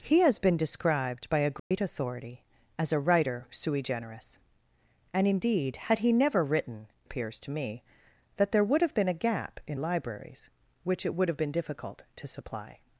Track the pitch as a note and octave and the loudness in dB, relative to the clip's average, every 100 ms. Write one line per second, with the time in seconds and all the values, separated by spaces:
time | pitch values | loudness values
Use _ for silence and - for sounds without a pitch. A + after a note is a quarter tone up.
0 | - D#4+ E4+ G#3+ F#3+ E3 D#3+ - E3+ D3 | 4 6 6 6 4 4 0 2 2 2
1 | B2+ B2 - D3+ D3 C3+ _ F#3 G3+ - | -2 -6 -2 0 0 -2 _ -2 -2 -2
2 | B2 B2 B2 B2 _ _ _ - D#3 D3+ | -4 -4 -10 -16 _ _ _ -4 0 2
3 | C#3+ F3 C#3+ B2 B2+ - - C#3+ C3 A#2+ | 4 4 4 -4 -8 -4 -2 -2 -2 -4
4 | A2+ A2 - - _ _ _ _ _ _ | -6 -14 -16 -20 _ _ _ _ _ _
5 | _ F#3+ G3+ G3 A3+ G#3 C3+ - - A3 | _ 0 2 2 2 2 0 -4 -2 2
6 | A#3 A#3 C#4+ G#3+ C#3+ D3 B2+ A2 A2 _ | 4 4 4 2 2 0 -2 -12 -14 _
7 | _ C3 A2 - - D3+ B2 A2+ _ _ | _ -6 -6 -6 -8 -6 -6 -8 _ _
8 | _ _ _ - G3+ G#3+ G#3 D4+ E4 - | _ _ _ 0 2 4 4 2 2 2
9 | F#3 E3 A#3 F3+ - - - C3+ D#3 F3 | 0 0 -2 -2 -6 -12 -8 -6 -2 -2
10 | A#2+ G#2 - - - _ _ _ F3 F#3 | -4 -10 -12 -12 -14 _ _ _ -4 -2
11 | F3+ E3 F3 D3+ D3 D#3 E3 D3 G#2 - | -2 0 -2 0 -2 -2 -4 -8 -10 -12
12 | - - C3+ - - A2+ A2 B2 _ | -16 -12 -8 -10 -8 -10 -10 -18 _